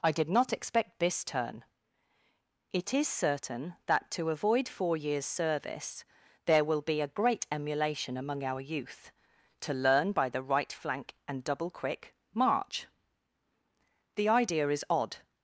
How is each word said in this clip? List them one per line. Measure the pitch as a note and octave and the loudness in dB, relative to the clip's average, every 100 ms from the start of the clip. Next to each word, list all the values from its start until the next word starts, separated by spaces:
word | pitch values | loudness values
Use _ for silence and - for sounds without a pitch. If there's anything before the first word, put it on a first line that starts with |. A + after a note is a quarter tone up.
I | E3 | 2
did | D3+ D3+ | 2 2
not | G#3 C4 | 2 2
expect | - - A#3 - _ | -2 0 -2 -2 _
this | F3 - | 0 0
turn. | - C3 A#2 - - _ _ _ _ _ _ _ _ _ _ | -4 -4 -4 -8 -18 _ _ _ _ _ _ _ _ _ _
It | F3+ - | -4 0
is | C4+ D4+ | 0 0
certain | - D#3+ C#3+ - A#2+ D#3+ E3+ | 0 0 0 -4 -6 -8 -8
that | - D#3 - | 0 0 2
to | - D#3+ | -4 -2
avoid | D3+ G#3 A#3+ B3+ | 0 2 2 0
four | - F3+ D#3+ | -2 0 0
years' | D3 D3 | 0 -2
service, | C#3 - D#3+ D3+ - - - - - _ _ _ | -4 -2 0 -2 -4 -10 -10 -14 -20 _ _ _
there | - D#3 | 4 4
will | D3+ D3+ | 4 0
be | D3 D3+ | 0 -2
a | C#3+ | -2
great | - A#3 A#3+ - | 0 0 0 -4
emulation | D3+ D3 D3 D3+ D3 - B2+ | -4 -2 0 0 -2 -6 -4
among | C#3+ C#3+ | -4 -4
our | C3+ C3 | -2 -4
youth, | C3+ D#3 A#2+ - - _ _ _ _ _ | -4 -6 -6 -14 -20 _ _ _ _ _
to | - | -4
learn | C3 C3 C#3 F#3 | 2 6 6 4
by | F#3 C3 | 0 0
the | C3 | -2
right | C3+ C#3 - | 0 0 0
flank | - D3+ C3+ - _ - | -8 -6 -6 -8 _ -8
and | C3+ | -6
double | B2+ C#3 E3+ | -2 -2 -4
quick, | - C3+ - - _ _ | -4 -6 -6 -12 _ _
march. | A3 B3+ C3+ - - - _ _ _ _ _ _ _ _ _ _ _ _ - | 0 2 2 -2 -10 -12 _ _ _ _ _ _ _ _ _ _ _ _ 0
The | G#3 | 4
idea | A#3 A#3+ D#3+ C#3+ | 4 4 2 2
is | D3 - | 0 0
odd. | E3 A2+ - _ _ | 0 0 -6 _ _